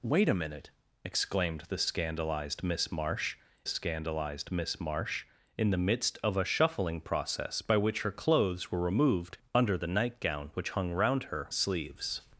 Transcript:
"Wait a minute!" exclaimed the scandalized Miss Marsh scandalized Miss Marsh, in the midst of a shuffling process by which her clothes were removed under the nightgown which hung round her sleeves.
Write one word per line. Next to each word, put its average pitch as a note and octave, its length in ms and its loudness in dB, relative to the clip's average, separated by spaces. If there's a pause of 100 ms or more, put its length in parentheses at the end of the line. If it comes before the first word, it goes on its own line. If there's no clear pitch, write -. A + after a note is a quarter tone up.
"Wait E3 240 4
a C#3 60 4
minute!" D#2 380 -2 (340)
exclaimed F2 640 0
the F#2 80 -2
scandalized D#2+ 840 -2
Miss F2 280 0
Marsh D#2+ 440 -2 (300)
scandalized D#2 880 -4
Miss E2+ 280 -2
Marsh, D#2+ 440 -2 (340)
in G#2+ 140 4
the F#2 60 2
midst F#2+ 440 0
of G2 160 2
a F#2 80 2
shuffling F2 560 0
process - 640 -4
by A2 140 4
which G#2 260 2
her G2+ 80 0
clothes G2+ 600 2
were F2+ 80 0
removed F#2 600 2 (160)
under A#2 200 4
the E2+ 120 -2
nightgown F2 680 -2
which - 160 -4
hung F2+ 220 0
round A2+ 340 2
her D2+ 240 -6
sleeves. - 720 -4 (180)